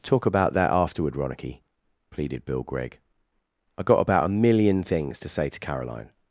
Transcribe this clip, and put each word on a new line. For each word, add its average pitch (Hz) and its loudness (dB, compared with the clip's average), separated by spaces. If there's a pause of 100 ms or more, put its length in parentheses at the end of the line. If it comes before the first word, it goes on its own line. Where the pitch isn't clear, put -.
"Talk - 2
about 98 2
that 92 2
afterward, 85 0
Ronicky," 65 -8 (480)
pleaded 67 -6
Bill 64 -4
Gregg. 64 -8 (760)
"I 92 -8
got 101 4
about 87 2
a 87 0
million 104 4
things 76 -2
to - -8
say 76 -2
to - -10
Caroline." 62 -8 (180)